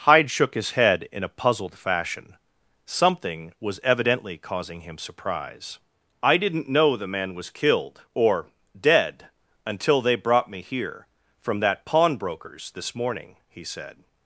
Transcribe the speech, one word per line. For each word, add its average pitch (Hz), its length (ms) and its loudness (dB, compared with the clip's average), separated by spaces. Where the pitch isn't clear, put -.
Hyde 151 260 6
shook - 240 0
his 110 160 -4
head 101 400 2
in 98 120 -6
a 87 60 -6
puzzled 107 480 -2
fashion - 600 -6
something 87 720 -2
was 101 240 -6
evidently 120 540 0
causing 87 440 -8
him 80 160 -14
surprise. - 800 -10
"I 143 140 4
didn't 175 300 -4
know 139 300 2
the 101 100 -8
man 95 280 -6
was 90 140 -10
killed, 107 520 -2
or 104 340 2
dead, 95 480 2
until 117 360 0
they 120 140 2
brought 117 340 2
me 95 120 -12
here, 104 460 -8
from 104 200 -4
that 101 260 0
pawnbroker's 98 880 -2
this - 240 -10
morning!" 120 420 -8
he - 160 -18
said. - 400 -14